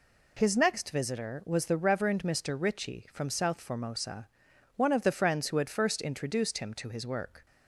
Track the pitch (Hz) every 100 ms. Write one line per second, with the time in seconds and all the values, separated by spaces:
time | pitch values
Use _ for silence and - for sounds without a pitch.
0 | _ _ _ - 214 208 339 226 - 147
1 | 127 120 113 135 170 170 - 165 190 196
2 | 208 196 175 156 - 139 190 - - 123
3 | - - 143 - 175 165 - 120 117 117
4 | - 101 110 _ _ _ _ - 269 262
5 | 190 - 180 151 - 151 147 - 220 -
6 | 151 135 143 220 220 - 107 107 117 113
7 | 120 127 82 - _ _